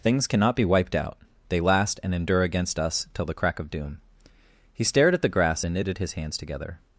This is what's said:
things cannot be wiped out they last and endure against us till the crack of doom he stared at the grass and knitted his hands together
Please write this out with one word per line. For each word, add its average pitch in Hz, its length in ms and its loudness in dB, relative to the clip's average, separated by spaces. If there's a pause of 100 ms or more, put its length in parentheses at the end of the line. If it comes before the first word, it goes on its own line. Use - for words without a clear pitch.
things 127 260 2
cannot 107 280 2
be 120 100 4
wiped 90 300 2
out 73 220 -4 (320)
they 90 100 0
last 95 420 2
and 92 140 -2
endure 90 280 2
against 90 360 -2
us 82 340 -4
till 87 120 -4
the 80 80 -6
crack - 260 -2
of 78 100 -8
doom 73 300 -8 (760)
he - 100 -4
stared 147 300 4
at 175 80 -2
the 127 80 2
grass 85 360 2
and 85 100 -2
knitted 92 240 -2
his 90 160 -4
hands 78 240 -6
together 73 420 -10 (180)